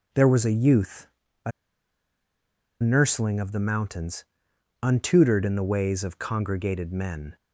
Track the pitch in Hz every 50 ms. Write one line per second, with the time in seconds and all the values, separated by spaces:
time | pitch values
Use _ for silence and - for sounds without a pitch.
0 | _ _ _ 135 135 131 127 123 110 113 110 110 120 143 139 110 95 - - -
1 | - _ _ _ _ _ _ _ _ 117 - _ _ _ _ _ _ _ _ _
2 | _ _ _ _ _ _ _ _ _ _ _ _ _ _ _ _ 117 117 123 143
3 | 147 135 - - 113 107 101 104 101 95 107 107 101 107 107 107 107 101 - 90
4 | 82 85 - - - _ _ _ _ _ _ _ _ _ _ _ - 127 127 120
5 | - - - 180 160 123 110 101 95 101 98 101 98 95 101 101 98 98 98 92
6 | 101 92 - _ - - 113 107 104 95 98 92 92 98 95 90 87 85 92 92
7 | 95 92 85 76 76 73 - _ _ _